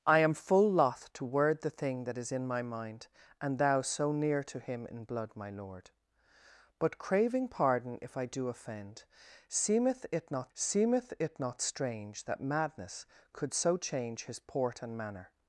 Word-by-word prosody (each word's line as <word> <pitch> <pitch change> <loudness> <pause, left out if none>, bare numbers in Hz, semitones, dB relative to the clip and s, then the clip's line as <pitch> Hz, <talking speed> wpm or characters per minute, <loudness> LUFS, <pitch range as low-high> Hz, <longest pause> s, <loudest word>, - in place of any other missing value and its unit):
"I 155 0 +10
am 155 0 +6
full 195 +6 +6
loth 155 -8 +3
to 135 - -7
word 145 +4 +3
the 155 - -1
thing 130 -4 -4
that 125 0 -5
is 120 0 -5
in 130 -1 -2
my 125 -1 -1
mind, 115 -1 -8 0.3
and 140 -2 -2
thou 140 -2 +5
so 145 +3 +1
near 150 -1 +1
to 130 - -9
him 120 -1 -7
in 115 -1 -12
blood, 110 0 -6
my 100 -1 -9
lord. 95 -2 -13 0.9
But 160 - +1
craving 240 +6 +2
pardon 125 - +2
if 120 +2 -11
I 130 - -1
do 125 +1 -4
offend, 110 -4 -10 0.4
seemeth 245 +4 +3
it 165 0 -3
not 130 -2 -5
seemeth 240 +4 +2
it 160 -1 -3
not 125 -1 -3
strange 110 -6 -3
that - - -4
madness 150 - -3 0.3
could 145 -3 -6
so 170 0 +4
change 120 -10 -4
his 120 -3 -8
port 125 -3 -3
and 115 -1 -8
manner? 100 -6 -9
130 Hz, 180 wpm, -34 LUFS, 120-155 Hz, 0.9 s, I